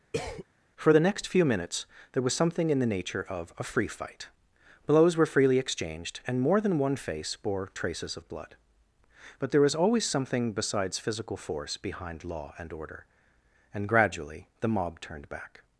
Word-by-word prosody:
For 155 Hz, -, +6 dB
the 155 Hz, -, +9 dB
next 190 Hz, +6 st, +1 dB
few 185 Hz, -2 st, +4 dB
minutes 100 Hz, -, -1 dB, 0.3 s
there 130 Hz, -, -1 dB
was 130 Hz, 0 st, +1 dB
something 165 Hz, +3 st, +1 dB
in 145 Hz, -3 st, +3 dB
the 125 Hz, -, +2 dB
nature 95 Hz, -3 st, -3 dB
of 85 Hz, -3 st, -8 dB
a -, -, -6 dB
free -, -, -1 dB
fight; -, -, -11 dB, 0.6 s
blows 160 Hz, +3 st, +7 dB
were 160 Hz, -1 st, +5 dB
freely 135 Hz, -3 st, +4 dB
exchanged, 85 Hz, -10 st, -5 dB
and 125 Hz, 0 st, -1 dB
more 180 Hz, +11 st, +4 dB
than 200 Hz, -8 st, +1 dB
one 135 Hz, 0 st, +1 dB
face 75 Hz, -10 st, -6 dB
bore 100 Hz, -1 st, -5 dB
traces -, -, -5 dB
of -, -, -16 dB
blood. -, -, -13 dB, 0.8 s
But 135 Hz, -2 st, -4 dB
there 145 Hz, -, +6 dB
was 145 Hz, +2 st, +5 dB
always 205 Hz, +7 st, +3 dB
something 130 Hz, -5 st, -1 dB
besides 100 Hz, -4 st, -2 dB
physical -, -, -5 dB
force -, -, -6 dB
behind 85 Hz, -3 st, -10 dB
law 85 Hz, -3 st, -9 dB
and -, -, -12 dB
order, -, -, -12 dB, 0.7 s
and 100 Hz, -1 st, -6 dB
gradually 90 Hz, -7 st, +2 dB
the 115 Hz, -, 0 dB
mob 85 Hz, -7 st, -2 dB
turned 75 Hz, -3 st, -13 dB
back. -, -, -13 dB
125 Hz, 175 wpm, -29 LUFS, 90-155 Hz, 0.8 s, the